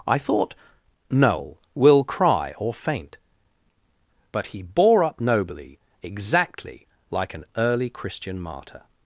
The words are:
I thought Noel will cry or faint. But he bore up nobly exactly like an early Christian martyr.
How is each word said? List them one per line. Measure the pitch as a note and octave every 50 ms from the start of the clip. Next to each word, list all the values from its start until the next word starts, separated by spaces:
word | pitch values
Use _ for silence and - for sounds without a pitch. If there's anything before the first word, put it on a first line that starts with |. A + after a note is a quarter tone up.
| -
I | - A#2+
thought | C#3+ - - - - - - - _ _ _ _ _ _ _ _ _ _ _
Noel | B2+ C3+ C#3 A#2+ F2 D2 C#2+ D2+ D2 _ _ _ _
will | - B2 D3 C#3+ C#3+ C3+
cry | - - - F#3+ E3 A2+ E2 D2 C#2 C#2
or | - G#2 A2+ A2+
faint. | - - D#3+ D3+ G2+ D2 C#2+ - _ _ _ _ _ _ _ _ _ _ _ _ _ _ _ _ _ _ _ _ _ _ _
But | - G#2+ -
he | - - G2+
bore | F#2 F2 F#2+ - F#3+ A3 A#3 G3+ E3
up | D3+ - -
nobly | A#2+ B2 A#2 G#2+ F#2+ D#2+ D2 D2+ C#2 C2 C#2 _ _ _ _ _
exactly | - F2 G2+ G2 G2 G2+ C#3+ F3 F3 - - - - - B1+ - _ _ _ _ _ _
like | - F#2 F#2+ - -
an | D#2+ D#2 _ _
early | A2+ A2+ A#2+ A#2+ A#2+ B2+ B2
Christian | - - - - - - - F#2+ F#2+ F#2
martyr. | F2 E2 D2+ C2+ - - - - _ _ _ _ _